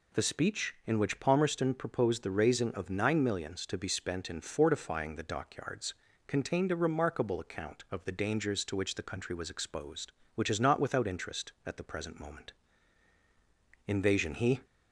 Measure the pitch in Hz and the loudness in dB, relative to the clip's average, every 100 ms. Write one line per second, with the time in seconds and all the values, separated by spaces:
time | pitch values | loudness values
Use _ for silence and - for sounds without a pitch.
0 | _ - - - 180 208 - - - 110 | _ 0 0 2 0 2 -6 -6 -2 2
1 | 101 - - 139 151 - 131 131 113 - | 2 2 4 6 4 2 0 0 -4 2
2 | 117 117 101 95 113 123 117 104 90 98 | 2 2 0 4 4 4 0 -2 -4 0
3 | 117 160 127 95 76 90 - 92 95 - | 2 4 2 0 -4 -10 -6 -4 -4 -4
4 | - 90 - 82 - - 156 143 - 80 | -4 -4 -6 -10 -6 4 4 4 -2 -4
5 | 78 76 78 69 - - - - - - | -4 -8 -6 -8 -8 -12 -10 -8 -10 -10
6 | _ _ - 143 127 175 190 170 170 156 | _ _ -2 -2 0 0 0 2 2 4
7 | 165 - 110 85 - - 76 - - 95 | 2 2 -2 -2 -4 -8 -10 -12 -8 -6
8 | - 92 104 107 104 101 - 98 95 - | -6 -2 0 0 0 -2 -2 -2 -2 -4
9 | - 90 - 85 82 - - 80 73 80 | -8 -10 -6 -6 -6 -8 -8 -8 -8 -12
10 | - _ _ - 107 104 131 147 139 131 | -14 _ _ -2 0 4 4 4 4 2
11 | 104 90 - - - _ - - 82 80 | 0 -2 -6 -8 -12 _ -10 -10 -8 -8
12 | 80 80 73 73 - _ _ _ _ _ | -8 -10 -14 -14 -18 _ _ _ _ _
13 | _ _ _ _ _ _ _ _ - 101 | _ _ _ _ _ _ _ _ -2 2
14 | 101 101 82 71 120 127 - _ _ | 4 4 0 0 2 2 -4 _ _